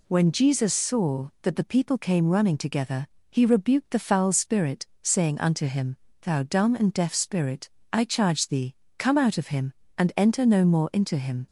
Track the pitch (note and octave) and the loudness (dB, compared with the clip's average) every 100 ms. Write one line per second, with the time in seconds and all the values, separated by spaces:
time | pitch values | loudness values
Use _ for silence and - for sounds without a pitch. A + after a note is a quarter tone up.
0 | _ F3+ E3+ - C#4 C#4 G#3 - - B3 | _ 2 2 4 2 2 0 -2 -2 -2
1 | E3 C3+ C#3 _ F#3 E3 F3 B3 - C4 | 0 -2 -8 _ -4 -4 0 -2 0 -4
2 | - F3+ E3 F#3+ G#3 D3 D3 D3 C3+ C3 | 0 0 2 2 0 -2 -4 -4 -4 -6
3 | C#3+ - _ - A#3 A#3 G#3+ C#4 _ A3+ | -8 -16 _ 0 4 4 2 -2 _ -6
4 | - F#3+ F#3+ F#3 - G#3+ D3+ - - - | 0 2 2 0 -2 -2 0 -4 -12 -10
5 | - - D#3+ D3 D#3+ D#3+ C#3+ C3+ C3 C3 | -4 0 0 0 -2 0 -2 -2 -6 -8
6 | - _ - D3+ C3+ F#3+ A3 A#3+ G3+ F#3 | -18 _ -4 -4 0 0 0 2 0 0
7 | E3+ - - G3 C3+ C3+ - _ - G#3+ | -2 -4 -4 -4 -4 -6 -12 _ -6 -4
8 | A#3 - G3 D#3 - C#3 B2+ _ _ _ | -2 0 0 0 -2 -4 -6 _ _ _
9 | A#3+ C#4+ B3+ F3+ - C#3 C3+ - - - | 0 2 2 -2 -4 -4 -4 -10 -14 -2
10 | F3+ - G#3 A3+ B3 G3+ F3+ E3 D#3 G3+ | -2 2 0 2 2 4 4 2 0 -2
11 | G3 D3+ C3 B2 B2+ | -2 -4 -4 -8 -8